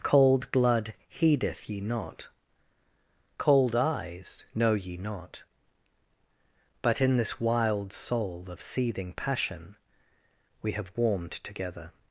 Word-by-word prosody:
Cold 135 -2 +6
blood 120 -4 +3
heedeth 155 -10 +1
ye 105 -1 -4
not 110 +3 -5 1.1
Cold 135 -5 +5
eyes 120 - -2
know 115 0 +4
ye 90 -4 -4
not 95 -1 -8 1.4
But - - +2
in 130 -1 +5
this 115 -2 0
wild 110 -4 +1
soul 95 -7 -3
of 90 - -7
seething 100 -8 -1
passion 95 -9 -3 0.9
we 110 - 0
have 100 -3 -6
warmed 100 -8 0
together. - - -8
110 Hz, 110 wpm, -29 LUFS, 95-125 Hz, 1.4 s, Cold